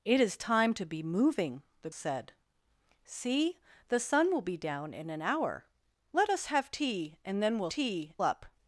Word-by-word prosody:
"It 245 +5 +5
is 225 -8 +4
time 225 0 +4
to 200 -4 -5
be 160 -1 -7
moving," 175 - +1 0.2
the 160 - -8
said. 160 - -5 0.7
"See, 300 +8 0 0.3
the 240 0 +2
sun 295 +8 +4
will 320 -7 +1
be 180 -2 -4
down 150 -2 -5
in 155 +2 -9
an 155 0 -6
hour. 300 - 0 0.5
Let 390 +6 +5
us 380 -2 +1
have 280 -1 +1
tea 180 - -2
and 195 +2 -2
then 215 +2 +3
we'll 180 -6 -2
tea 175 - -2
up." - - +1
220 Hz, 180 wpm, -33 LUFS, -, 0.7 s, It